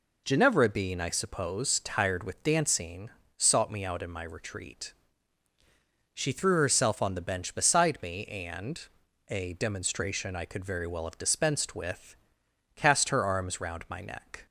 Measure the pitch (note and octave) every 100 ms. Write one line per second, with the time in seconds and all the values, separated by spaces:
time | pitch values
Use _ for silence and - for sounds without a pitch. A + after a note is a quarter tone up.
0 | _ _ - C3+ C4 G3 A2+ G#2 F#2+ F2+
1 | E2+ - - - F2 F#2+ C#3 - - -
2 | G2 F2+ E2+ - D#3 D#3+ D3 - E2+ F2+
3 | G#2+ - _ _ - B2 A2 G#2+ F#2+ F2
4 | F2 E2+ E2 D#2+ - - - - - _
5 | _ _ _ _ _ _ _ _ _ _
6 | _ - C#3+ - F#3+ F3 C#3 - A#2 -
7 | G2+ F#2 F2 F#2 - - - F3 F3 -
8 | F2 F2+ - G2+ F2 E2+ G#2+ E3+ - _
9 | _ _ _ G2+ F2+ F2+ A2+ G2 F#2 -
10 | G2 - G2+ F2+ E2 G#2 F#2+ F2+ F2 F2
11 | D#2+ - - - D#3 D3 - - E2+ F#2+
12 | - - _ _ _ _ _ - D3+ C#3
13 | - C3+ G2 F#2+ F#2 - F2 E2+ - F2
14 | G2+ - _ - -